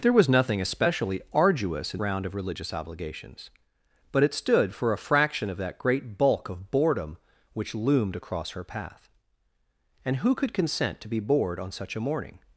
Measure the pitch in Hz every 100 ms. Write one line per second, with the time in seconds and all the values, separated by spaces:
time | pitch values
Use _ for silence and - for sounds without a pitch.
0 | 240 240 139 127 127 101 92 - - 170
1 | 101 95 - 151 185 151 98 76 - 95
2 | 104 95 95 98 95 85 82 85 80 82
3 | 80 76 57 - - _ _ _ _ _
4 | _ - 208 - - 220 98 - 120 101
5 | - 143 151 - 101 90 90 - 127 135
6 | 117 98 139 120 - 90 95 135 160 117
7 | 78 82 _ _ _ 110 104 110 117 143
8 | 101 90 - 87 80 92 90 113 80 -
9 | _ _ _ _ _ _ _ _ _ _
10 | 131 131 208 262 269 - 165 - 120 -
11 | 107 113 104 147 92 90 92 - 92 110
12 | 120 151 - 92 _